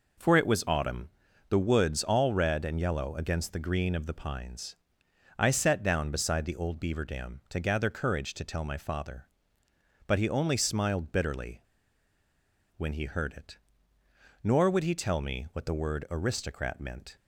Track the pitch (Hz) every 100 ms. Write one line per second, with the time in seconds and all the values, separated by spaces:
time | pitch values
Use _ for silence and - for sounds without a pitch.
0 | _ _ - 165 - 110 - 78 64 60
1 | 60 _ _ _ _ 98 95 120 85 76
2 | - 113 135 98 82 76 80 80 87 78
3 | 67 78 82 85 - 87 87 90 90 85
4 | 78 80 78 67 62 60 - - _ _
5 | _ _ _ - 117 135 165 143 101 82
6 | 76 76 - 80 80 80 85 80 87 80
7 | 76 67 62 62 _ 90 87 107 110 -
8 | 131 82 69 - - 82 76 73 - 76
9 | 76 62 - _ _ _ _ _ _ _
10 | - 101 110 127 160 127 - 107 104 98
11 | 78 92 80 65 60 62 _ _ _ _
12 | _ _ _ _ _ _ _ - 80 76
13 | 71 85 73 - - - _ _ _ _
14 | _ _ - _ 101 135 185 185 165 175
15 | - 82 69 64 73 82 - 78 78 76
16 | - 82 104 - - - 65 - 67 62
17 | - -